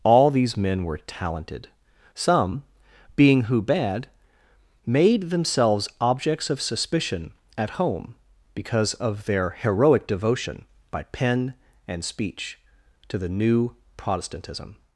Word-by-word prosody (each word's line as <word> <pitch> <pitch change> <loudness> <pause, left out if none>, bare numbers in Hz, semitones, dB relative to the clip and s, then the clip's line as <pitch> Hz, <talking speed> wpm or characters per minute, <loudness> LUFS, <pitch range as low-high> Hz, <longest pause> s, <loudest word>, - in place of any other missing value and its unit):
All 125 +6 +8
these 125 -4 +1
men 95 -2 -1
were 80 -3 -5
talented, 80 -1 -9 0.4
some 115 +10 +2 0.5
being 140 -3 +8
who 120 0 +1
bad 95 - -1 0.8
made 180 - +4
themselves 130 - +2
objects 130 +7 0
of 145 -3 -2
suspicion 110 - -2 0.2
at - - -3
home - - -3 0.4
because 110 -3 0
of 105 -3 -4
their 95 -4 0
heroic - - +3
devotion, - - -2 0.3
by - - -6
pen 125 +1 -1 0.3
and 85 -1 -6
speech, 80 - -6 0.5
to 105 - -4
the 90 -3 -6
new 115 +5 +1 0.2
Protestantism. - - -7
115 Hz, 115 wpm, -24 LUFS, 95-135 Hz, 0.8 s, All